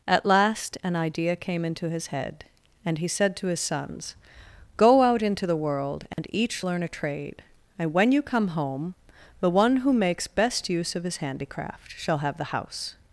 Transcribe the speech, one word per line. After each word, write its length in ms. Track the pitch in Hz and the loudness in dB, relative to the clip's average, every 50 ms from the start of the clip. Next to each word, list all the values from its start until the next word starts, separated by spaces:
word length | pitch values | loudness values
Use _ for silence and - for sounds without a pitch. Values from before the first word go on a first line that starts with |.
| _ | _
At 180 | - 185 - - | 2 2 2 4
last 520 | 202 190 196 202 214 220 - - - - - - | 6 6 6 6 4 2 -2 -8 -10 -10 -4 -4
an 120 | 180 175 | -2 0
idea 400 | 170 160 160 156 - 165 170 175 | 0 0 -2 -2 -2 -2 -2 -2
came 280 | 170 - - 180 170 170 | -2 -4 -4 -4 -2 -2
into 260 | 165 165 - 175 160 | -4 -4 -4 -4 -4
his 180 | 165 165 - | -4 -4 -6
head, 380 | - - 135 131 - - - - _ _ _ _ _ _ _ _ | -6 -6 -6 -6 -6 -10 -12 -20 _ _ _ _ _ _ _ _
and 120 | 170 165 | -4 -2
he 100 | 151 170 | -2 -2
said 280 | 170 - - 202 196 180 | -4 0 2 0 0 0
to 100 | - - | -2 -2
his 140 | 185 175 156 | -2 -2 -2
sons: 540 | - - 165 139 143 - - - - - - - - - - - - - - - - - - | -2 -4 -4 -4 -4 -6 -10 -10 -12 -14 -16 -18 -20 -20 -20 -20 -20 -20 -20 -20 -20 -16 2
"Go 280 | - 208 233 262 269 254 | 6 8 8 8 8 6
out 180 | 247 240 233 | 4 4 2
into 240 | 220 208 202 - 196 | 0 0 0 -2 0
the 120 | 175 170 | 0 0
world, 480 | 156 156 151 143 139 139 139 147 147 147 - | 0 0 -2 -2 -2 -2 -4 -6 -8 -10 -10
and 160 | - - - - | -8 -8 -8 -4
each 340 | - 196 233 233 - - | -2 -2 -2 -2 -2 -4
learn 200 | - 180 175 175 | -4 -4 -2 -2
a 60 | 175 160 | -4 -6
trade, 540 | - - - 147 143 147 143 143 - - - _ _ _ _ _ _ | -6 -6 -6 -6 -4 -6 -8 -12 -14 -16 -20 _ _ _ _ _ _
and 160 | - 165 160 | -4 -4 0
when 200 | 151 180 208 247 | 4 4 6 6
you 100 | 269 294 | 4 4
come 260 | 285 - 254 233 214 185 | 2 0 0 0 0 0
home, 460 | 160 165 147 135 135 135 156 180 185 _ _ - - - - - - - | 0 -2 -2 -2 -4 -6 -6 -8 -8 _ _ -20 -20 -20 -20 -20 -6 0
the 100 | - 180 | 0 4
one 260 | 175 196 214 240 262 | 6 6 6 6 4
who 160 | 262 247 277 | 4 4 4
makes 340 | 262 233 196 180 175 - - | 4 4 4 2 0 -2 -6
best 420 | - _ - 208 247 - - - - | -4 _ 0 0 2 0 -4 -4 -2
use 260 | 180 170 170 - - | -2 -2 -2 -2 -4
of 100 | 180 170 | -4 -4
his 120 | 180 175 | -4 -6
handicraft 800 | - 160 139 131 139 139 - - - - - - - - - - | -4 -6 -6 -6 -6 -8 -8 -8 -10 -8 -10 -12 -14 -20 -20 -16
shall 220 | - - - 165 143 | -8 -2 -2 0 0
have 180 | 147 143 135 | 0 -4 -4
the 160 | - 139 - | -4 -6 -4
house." 420 | - 117 - - - - - - - _ _ _ | -4 -6 -6 -6 -12 -12 -12 -12 -12 _ _ _